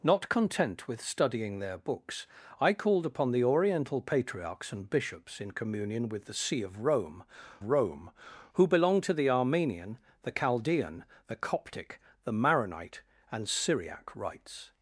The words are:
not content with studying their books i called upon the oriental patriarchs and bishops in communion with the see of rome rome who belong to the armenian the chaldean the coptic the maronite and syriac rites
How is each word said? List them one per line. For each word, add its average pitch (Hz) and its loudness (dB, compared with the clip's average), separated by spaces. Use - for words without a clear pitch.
not 180 4
content 185 0
with 117 -6
studying 113 -2
their 95 -6
books - -6
i 170 4
called 196 2
upon 139 0
the 123 4
oriental 147 2
patriarchs 98 -2
and 98 -8
bishops - -4
in 101 -8
communion 107 -4
with 107 -6
the 107 -12
see 123 -2
of 95 -10
rome 107 0
rome 95 0
who 185 8
belong 180 6
to 180 0
the 143 4
armenian 127 2
the 123 -6
chaldean 123 0
the - -6
coptic - -6
the 120 -4
maronite 107 0
and 110 -6
syriac 87 -2
rites - -10